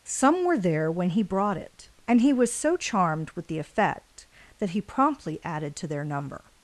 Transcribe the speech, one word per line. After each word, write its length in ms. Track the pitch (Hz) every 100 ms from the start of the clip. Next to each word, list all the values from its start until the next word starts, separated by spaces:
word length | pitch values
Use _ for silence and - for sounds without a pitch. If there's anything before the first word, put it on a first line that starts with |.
Some 420 | - - 262 359
were 120 | 349 311
there 340 | 180 156 156
when 200 | 170 180
he 120 | 180
brought 340 | 202 190 208 170
it, 320 | - - - _ -
and 140 | 240
he 120 | 262
was 200 | 254 240
so 240 | - 302 349
charmed 540 | - 202 175 156 156
with 160 | - -
the 100 | 156
effect 680 | 147 - 180 - _ - - - - _
that 120 | 202
he 120 | 196
promptly 580 | - - 285 277 165 156
added 320 | 160 151 151 143
to 120 | 160
their 160 | 147
number. 400 | 147 143 143 - _ _